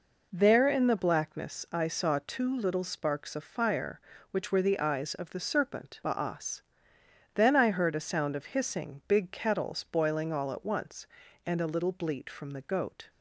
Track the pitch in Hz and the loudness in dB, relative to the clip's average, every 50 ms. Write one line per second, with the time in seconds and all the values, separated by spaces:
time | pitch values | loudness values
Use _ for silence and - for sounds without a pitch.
0 | _ _ _ _ _ _ - 175 196 208 226 240 262 277 285 269 254 247 233 185 | _ _ _ _ _ _ 0 4 6 8 8 8 6 4 4 4 4 4 4 4
1 | - 175 170 156 156 - _ - - 160 - - - _ - 170 160 160 - - | 4 4 4 4 2 0 _ -8 -8 -8 -10 -12 -10 _ -2 -2 -2 -2 -2 -2
2 | - 165 147 143 _ - - - 254 254 269 254 208 185 170 180 185 - - - | 0 0 0 0 _ -6 -6 -4 -2 -2 -2 0 0 0 0 -2 -4 -4 -8 -4
3 | - 156 147 147 - - - 151 - - - - 233 220 175 131 90 71 - - | -2 -2 -2 -2 -6 -8 -8 -8 -10 -8 -4 -2 0 0 2 0 -2 -6 -10 -12
4 | _ - - - - _ - 190 185 - - 190 185 196 196 - - 151 147 131 | _ -20 -20 -20 -18 _ -4 -4 -2 2 0 2 4 2 2 2 2 0 0 0
5 | 139 147 - - 170 - - 180 - - - 294 269 - - - - - - - | -2 -6 -6 -8 -10 -8 -8 -8 -6 0 0 0 0 0 -4 -10 -10 -12 -18 -8
6 | - 160 - - 143 120 - - - - - - _ _ _ _ _ _ _ _ | -4 -4 -2 -2 -2 -4 -6 -8 -10 -10 -10 -10 _ _ _ _ _ _ _ _
7 | _ _ _ _ _ _ _ - 214 254 285 285 247 220 196 180 180 165 156 156 | _ _ _ _ _ _ _ 4 4 6 6 6 4 4 4 2 0 0 0 -2
8 | - - - 165 147 143 139 143 - - - 269 254 - - 180 - - 139 143 | -4 -2 -2 0 0 0 -2 -4 -8 -4 -4 -2 -2 -2 -4 -6 -8 -8 -14 -16
9 | _ _ 202 214 185 180 - - - 226 208 180 139 - - - - _ - 165 | _ _ 2 2 2 -2 -10 -4 -2 0 0 0 -2 -4 -6 -8 -10 _ 0 2
10 | 156 156 156 156 156 160 156 143 139 139 131 - - 202 214 147 - - - - | 2 2 2 0 -2 -2 -2 -2 -2 -2 -4 -4 -4 -4 -4 -4 -4 -8 -14 -18
11 | - _ - - - - _ _ _ 170 175 170 170 160 156 165 170 185 185 _ | -18 _ -20 -20 -20 -20 _ _ _ -4 -2 0 0 0 0 0 0 0 -2 _
12 | 170 160 147 127 - - - - 147 143 143 135 - - 196 185 131 - _ - | -2 -2 -2 -4 -6 -12 -12 -10 -10 -8 -8 -10 -6 -2 -2 -2 -2 -2 _ -14
13 | - - _ _ | -20 -20 _ _